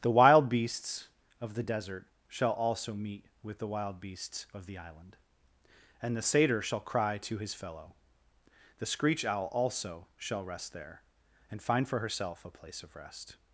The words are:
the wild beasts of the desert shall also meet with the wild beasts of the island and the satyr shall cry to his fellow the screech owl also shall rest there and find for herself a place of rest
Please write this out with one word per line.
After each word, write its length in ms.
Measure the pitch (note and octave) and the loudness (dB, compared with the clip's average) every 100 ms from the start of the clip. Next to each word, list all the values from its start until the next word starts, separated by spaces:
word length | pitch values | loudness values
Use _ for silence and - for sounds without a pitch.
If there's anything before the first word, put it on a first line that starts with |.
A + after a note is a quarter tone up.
the 100 | A#2+ | 6
wild 380 | A2+ C3 D#3 C3 | 10 12 10 8
beasts 600 | A#2 A#2 - - - - _ _ _ | 0 0 -4 -8 -10 -12 _ _ _
of 140 | A2+ | -8
the 80 | G#2+ | -6
desert 460 | A#2 A2 G2 F#2 - _ _ | -4 -4 -4 -12 -14 _ _
shall 220 | - A#2+ | 0 2
also 420 | A2 A#2 A2+ - | 2 0 0 -4
meet 320 | G#2 G#2 G2+ - _ | -6 -6 -8 -16 _
with 140 | G#2+ G2+ | -12 -8
the 100 | G#2+ | -6
wild 320 | G#2 G2+ F#2 | -4 -4 -6
beasts 460 | G2 F#2 - - - | -12 -10 -10 -12 -12
of 120 | G2+ F#2 | -14 -12
the 120 | F#2 | -12
island 400 | E2+ D#2+ F2+ - _ _ _ _ _ - - _ | -14 -16 -20 -20 _ _ _ _ _ -20 -20 _
and 140 | A#2+ A2+ | -4 -2
the 60 | |
satyr 400 | - D3 D3+ A2+ | 4 6 6 4
shall 180 | G#2 A2+ | -2 -4
cry 380 | - B2 G#2+ G#2 | -2 0 0 -2
to 180 | - G#2+ | -6 -6
his 180 | G#2 | -6
fellow 420 | - F#2 D#2+ D#2 - _ _ _ _ _ _ - _ | -8 -10 -10 -14 -20 _ _ _ _ _ _ -20 _
the 80 | - | -8
screech 400 | - D3 D#3 A#2 | 0 2 2 0
owl 240 | G2+ F#2+ | -2 -2
also 560 | A#2+ B2+ - G2+ E2+ E2+ _ | 0 0 -2 -8 -12 -16 _
shall 300 | - G#2 F2+ | -6 -6 -4
rest 260 | F2 - | -10 -10
there 300 | F2 D2+ F2+ _ _ _ _ _ | -12 -14 -18 _ _ _ _ _
and 100 | G#2 | -8
find 240 | - A#2+ C3+ | 0 2 2
for 140 | A#2+ | -2
herself 460 | G#2+ - F#2+ E2 - | -2 -4 -6 -6 -16
a 40 | |
place 320 | - D#2+ - | -16 -16 -14
of 140 | E2+ D#2+ | -16 -16
rest 400 | D2 - - - _ | -16 -16 -18 -20 _